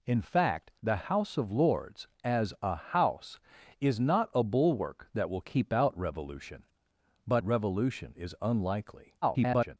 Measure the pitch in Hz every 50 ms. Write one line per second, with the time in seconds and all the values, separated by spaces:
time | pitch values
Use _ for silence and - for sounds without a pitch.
0 | _ - 123 117 - - - 175 180 127 82 78 _ - _ _ - 110 110 92
1 | - - 185 208 208 - - 156 120 98 101 120 160 165 107 69 67 - - -
2 | - _ _ _ - 123 120 117 110 95 - _ - 98 87 80 - - - 175
3 | 170 104 - - - - - - _ - - - - - - _ 139 139 120 104
4 | 123 139 175 220 233 - - 127 117 101 110 127 151 175 147 101 87 73 - -
5 | - _ - 110 95 85 95 92 - - - 131 113 _ 110 117 139 135 - 85
6 | 92 82 73 80 73 69 71 69 - - 73 - - _ _ _ _ _ _ _
7 | _ _ _ _ _ - 123 117 90 101 117 117 104 101 92 98 120 135 - -
8 | 82 - - - 85 90 90 _ - 110 120 110 92 90 98 104 104 - - -
9 | - - _ _ - 135 - 135 117 123 120 123 117 110 -